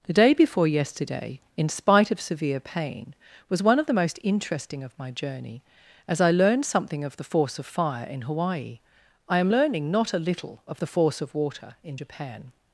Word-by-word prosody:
The 175 - -4
day 230 +8 +8
before 295 - +4
yesterday, 145 -2 -4
in 155 -1 -1
spite 205 +6 +5
of 220 - -2
severe 150 -5 -3
pain, 135 -5 -8 0.4
was 185 -1 -1
one 225 +4 +6
of 305 - +1
the 295 - 0
most 175 - 0
interesting 170 - -3
of 130 -4 -14
my 130 -2 -10
journey. 130 -2 -9 0.4
As 170 -3 -2
I 175 -2 +6
learned 200 +10 +4
something 175 - -2
of 140 -2 -9
the - - -9
force 150 -8 -1
of 140 - -10
fire 150 -9 -3
in 135 -3 -10
Hawaii, 155 -4 -4 0.5
I 180 - +3
am 180 +4 +3
learning 240 - +2
not 220 +1 +1
a 185 - 0
little 175 +1 -6
of 160 - -11
the 170 - -4
force 160 -2 +1
of 150 - -8
water 140 -6 -5
in 150 -5 -12
Japan. 135 -3 -13
160 Hz, 200 wpm, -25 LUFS, 140-190 Hz, 0.5 s, day